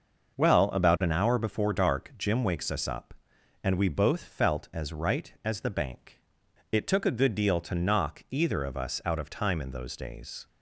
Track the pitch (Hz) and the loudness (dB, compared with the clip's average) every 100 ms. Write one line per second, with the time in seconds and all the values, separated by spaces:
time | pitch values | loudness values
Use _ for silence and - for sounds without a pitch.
0 | _ _ _ - 165 101 98 98 87 85 | _ _ _ 0 4 6 4 4 4 4
1 | 87 80 107 120 107 - 104 98 90 69 | 2 2 2 2 -2 0 -2 2 2 0
2 | - 117 101 120 113 82 - 73 - 58 | -6 -6 -2 0 0 -2 -4 -4 -4 -6
3 | - - _ _ _ _ 98 90 98 73 | -10 -20 _ _ _ _ -2 2 0 2
4 | 107 170 - - 107 76 - 82 76 78 | 2 2 -8 0 0 0 -6 -8 -6 -4
5 | 82 131 - - 110 110 120 92 67 60 | -2 -2 -6 -10 -8 -4 -4 -4 -6 -8
6 | - _ _ _ _ _ _ 110 - 196 | -20 _ _ _ _ _ _ -2 0 0
7 | 196 117 131 104 104 87 - 87 90 104 | 0 2 0 2 2 2 0 -2 2 2
8 | 76 - _ 135 160 87 69 67 64 - | 0 -6 _ -2 0 0 -2 -4 -6 -4
9 | 85 80 73 - 104 85 67 65 62 - | -2 -4 -4 -4 -2 -2 -4 -6 -8 -8
10 | 62 57 62 - - _ | -10 -10 -14 -16 -18 _